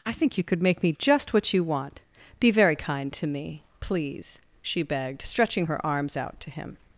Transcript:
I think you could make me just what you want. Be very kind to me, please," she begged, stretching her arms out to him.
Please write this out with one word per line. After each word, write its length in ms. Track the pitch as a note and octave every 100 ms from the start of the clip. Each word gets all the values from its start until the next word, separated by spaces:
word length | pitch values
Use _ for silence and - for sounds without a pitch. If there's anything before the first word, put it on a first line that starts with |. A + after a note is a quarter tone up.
I 60 | -
think 260 | A3+ D#4 -
you 60 |
could 180 | F3 F3
make 220 | F#3 F3
me 100 | F3 D3+
just 360 | - F#3+ -
what 200 | G#3+ -
you 100 | F#3
want. 380 | E3 C#3+ C#3 - _ _ - -
Be 120 | A#3+
very 240 | G#3+ F#3+
kind 360 | D3+ - C#3 C#3
to 120 | -
me, 380 | D#3 C#3+ D#3+ D#3 _ _
please," 640 | - F#3 C#3+ B2+ - - _ _
she 220 | - F3+
begged, 380 | D3+ C#3 C3 C#3
stretching 440 | - - A3 -
her 200 | E3 D#3
arms 320 | D3+ C#3+ C#3+ C#3
out 240 | B2+ -
to 100 | -
him. 280 | D#3 - D3 _